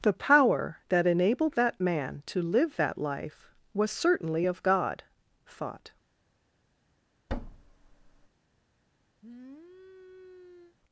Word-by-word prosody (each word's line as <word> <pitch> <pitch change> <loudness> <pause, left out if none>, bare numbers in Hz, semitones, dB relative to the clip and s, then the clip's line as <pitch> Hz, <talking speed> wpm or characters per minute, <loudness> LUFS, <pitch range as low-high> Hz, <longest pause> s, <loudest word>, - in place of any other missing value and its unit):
"The 210 - +4
power 270 - +4
that 175 -1 +3
enabled 205 - +2
that 240 -4 +1
man 155 -6 -2
to 185 - -3
live 235 - +1
that - - -1
life 150 +1 -8 0.2
was 210 +1 0
certainly 180 - 0
of 180 0 -3
God," 190 -1 +1 0.4
thought. - - -11
185 Hz, 80 wpm, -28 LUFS, 170-240 Hz, 0.4 s, The